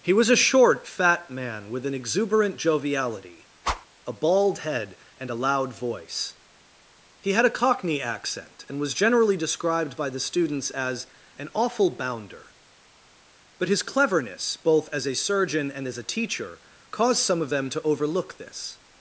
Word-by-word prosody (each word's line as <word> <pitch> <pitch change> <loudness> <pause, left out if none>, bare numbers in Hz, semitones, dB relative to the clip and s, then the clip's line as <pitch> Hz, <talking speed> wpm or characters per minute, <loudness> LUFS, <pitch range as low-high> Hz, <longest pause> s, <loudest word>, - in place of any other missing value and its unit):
He 180 - +3
was 235 +4 +5
a - - +9
short, 260 +1 +6
fat 175 -2 +2
man, 120 -5 -8
with 130 +3 -6
an 140 - -2
exuberant 200 - +1
joviality, 135 - -2 0.6
a - - -6
bald 190 +5 +2
head, 110 - -5 0.2
and 130 -1 -9
a 120 0 -5
loud 135 -1 0
voice; 120 +2 -5 0.9
he 195 - 0
had 235 +5 +5
a - - +5
cockney 190 - +1
accent, - - -6
and 140 - -8
was 145 -2 -2
generally 220 -2 +4
described 160 -3 -1
by 145 -3 -3
the 130 0 -8
students 145 -2 -1
as 130 -1 -4 0.3
an 145 +2 -10
'awful 225 -4 +2
bounder'; 115 -6 -9 1.0
but 185 - -1
his 195 -2 +2
cleverness, 280 0 0
both 155 -2 +2
as 145 -2 -3
a 135 - -2
surgeon 155 -2 0
and 135 -1 -8
as 125 -1 -7
a 120 - -6
teacher, 230 0 -4 0.3
caused 240 +2 +3
some 185 -8 +2
of 155 -3 -4
them 135 -2 -1
to 155 +4 -5
overlook 150 +4 -1
this. - - -10
155 Hz, 160 wpm, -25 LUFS, 130-195 Hz, 1.0 s, a